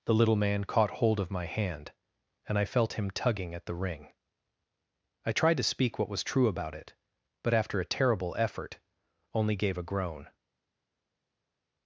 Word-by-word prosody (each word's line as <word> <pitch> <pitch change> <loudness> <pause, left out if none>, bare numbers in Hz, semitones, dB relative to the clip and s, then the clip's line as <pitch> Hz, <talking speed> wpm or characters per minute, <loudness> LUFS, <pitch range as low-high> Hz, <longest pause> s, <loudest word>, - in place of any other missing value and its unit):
The 115 - +4
little 110 0 +6
man 100 -1 +1
caught 105 +1 +1
hold 110 -2 +4
of 95 -3 -2
my 90 -3 -3
hand, 85 -5 -4 0.6
and 105 - 0
I 105 - +3
felt 115 +1 +1
him 100 -3 -3
tugging 95 -7 -1
at 85 - -9
the 85 - -5
ring. 85 -5 -6 1.1
I - - +1
tried 160 -1 +4
to 125 - 0
speak 125 -4 +1
what 105 -1 0
was 100 - -2
true 130 -3 +3
about 80 -6 -3
it, 80 - -14 0.5
but, 120 - +2
after 110 -3 +2
a 90 - -1
terrible 110 -10 +1
effort, 115 -2 -2 0.5
only 110 -1 +2
gave 95 -2 -1
a 90 - -4
groan. 85 -5 -4
105 Hz, 170 wpm, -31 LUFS, 90-110 Hz, 1.1 s, little